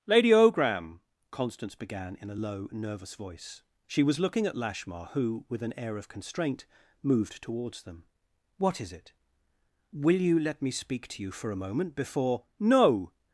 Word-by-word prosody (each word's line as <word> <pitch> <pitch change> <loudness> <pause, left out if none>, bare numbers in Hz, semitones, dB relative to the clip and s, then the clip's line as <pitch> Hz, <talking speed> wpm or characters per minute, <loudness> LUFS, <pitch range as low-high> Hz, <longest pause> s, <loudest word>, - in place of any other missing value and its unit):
"Lady 230 +3 +8
Ogram" 150 - +6 0.3
Constance 115 -5 -6
began 95 -3 -9
in 100 0 -12
a 105 +1 -7
low, 100 -2 -6
nervous 105 -4 -8
voice. 95 -5 -13 0.2
She 145 - +2
was 150 +1 +3
looking 200 +4 +1
at 190 - -3
Lashmar, 95 -7 -6
who, 115 -5 -2
with 120 -1 -5
an 115 0 -5
air 110 -3 -7
of 105 - -12
constraint, 135 - -5 0.4
moved 125 -8 0
towards 115 -1 -7
them. 85 -2 -18 0.5
"What 190 -5 +1
is 95 -6 -9
it?" 85 - -19 0.8
"Will 170 +6 +3
you 170 -2 +4
let 155 -1 -3
me 135 -1 -1
speak 125 0 -6
to - - -9
you 95 -1 -7
for 110 +3 -6
a 95 -1 -6
moment 145 - -4
before" 130 -3 -2
"No!" 215 - +6
120 Hz, 170 wpm, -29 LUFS, 100-150 Hz, 0.8 s, Lady